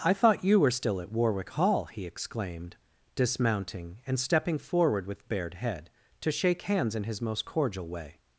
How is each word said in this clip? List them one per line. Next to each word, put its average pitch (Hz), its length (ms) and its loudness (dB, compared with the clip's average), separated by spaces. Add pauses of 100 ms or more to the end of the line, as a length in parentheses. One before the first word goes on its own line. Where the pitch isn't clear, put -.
"I 180 100 4
thought 214 300 4
you 202 160 6
were 139 120 6
still 101 320 0
at 98 100 -10
Warwick 110 380 0
Hall!" 160 340 2
he 92 220 -8
exclaimed, 87 720 -8 (380)
dismounting 104 880 0
and 131 120 -2
stepping 160 400 0
forward 135 480 2
with 101 220 -8
bared 87 280 -2
head, 90 340 -6 (320)
to 156 100 0
shake 180 300 0
hands 135 340 0
in 107 80 -2
his 107 160 -4
most 110 240 -2
cordial 98 420 -2
way. 82 300 -8 (240)